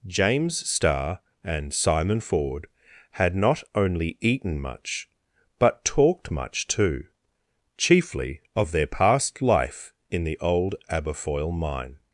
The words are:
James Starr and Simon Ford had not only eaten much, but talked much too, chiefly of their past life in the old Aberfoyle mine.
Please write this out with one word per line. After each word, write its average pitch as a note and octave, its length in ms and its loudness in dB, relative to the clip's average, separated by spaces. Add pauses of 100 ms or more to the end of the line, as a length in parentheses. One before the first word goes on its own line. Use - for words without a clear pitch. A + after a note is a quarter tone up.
James A#2 600 0
Starr D2+ 520 0 (240)
and D2 300 -6
Simon E2+ 460 0
Ford D2 480 -4 (460)
had F2+ 240 0
not A2 260 2 (120)
only F2+ 460 0
eaten G2+ 400 -2
much, - 480 -10 (500)
but - 260 2
talked D3+ 460 2
much - 380 -6
too, D#2 360 0 (720)
chiefly C2+ 680 2 (140)
of G2+ 160 0
their D#2 140 2
past - 560 2
life F#2+ 520 0 (160)
in F2 140 -2
the D#2 160 -2
old F2+ 340 0 (160)
Aberfoyle D2+ 600 -4
mine. C#2+ 480 -6 (140)